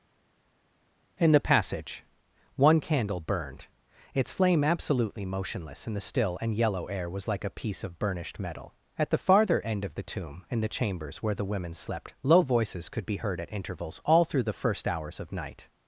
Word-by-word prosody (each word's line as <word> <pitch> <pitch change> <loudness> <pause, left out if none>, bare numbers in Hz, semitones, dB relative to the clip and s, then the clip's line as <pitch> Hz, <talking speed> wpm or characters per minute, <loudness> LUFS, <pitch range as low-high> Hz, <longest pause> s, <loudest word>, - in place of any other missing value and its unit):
In 160 -2 +6
the 145 - +8
passage - - +1 0.5
one 155 +4 +7
candle 120 - -1
burned. 80 -5 -5 0.5
Its 130 -2 +1
flame, 180 -5 +4
absolutely 125 - +1
motionless 95 -5 -5
in 110 - -4
the 100 - -3
still 100 -4 +2
and 115 -1 -1
yellow 105 -5 0
air, 90 -3 -4
was 100 +1 -6
like 105 -3 -2
a 100 - -6
piece 105 -4 -2
of 85 -3 -8
burnished 95 -5 -3
metal. - - -8 0.2
At - - 0
the - - +3
farther 190 -1 +5
end 105 -3 -3
of - - -7
the - - -5
tomb, 85 -2 -7
in 115 - -1
the 110 - -1
chambers 90 - -3
where 110 -2 -1
the 100 - -3
women 90 -4 -4
slept, - - -3
low 165 +6 +7
voices 115 - +1
could 115 - -6
be 105 -2 -2
heard 95 -6 -3
at 85 - -9
intervals 95 -5 -6
all 165 +2 +7
through 135 -7 0
the 105 - -1
first - - -1
hours - - -3
of - - -10
night. - - -8
105 Hz, 195 wpm, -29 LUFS, 95-130 Hz, 0.5 s, the